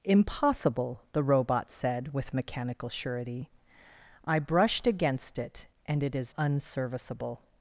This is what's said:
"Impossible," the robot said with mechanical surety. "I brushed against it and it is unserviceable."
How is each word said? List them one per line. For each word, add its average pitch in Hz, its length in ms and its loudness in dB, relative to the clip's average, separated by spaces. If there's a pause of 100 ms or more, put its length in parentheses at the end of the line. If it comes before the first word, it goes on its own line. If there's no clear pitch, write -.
"Impossible," 190 1000 2 (100)
the 151 80 2
robot 131 480 2
said 127 460 -4
with 139 200 -4
mechanical 123 560 -4
surety. 123 640 -6 (720)
"I 156 140 2
brushed 170 480 2
against 165 540 0
it - 260 -10 (200)
and 147 180 2
it 135 100 -2
is 127 240 -4
unserviceable." 127 1040 -4 (180)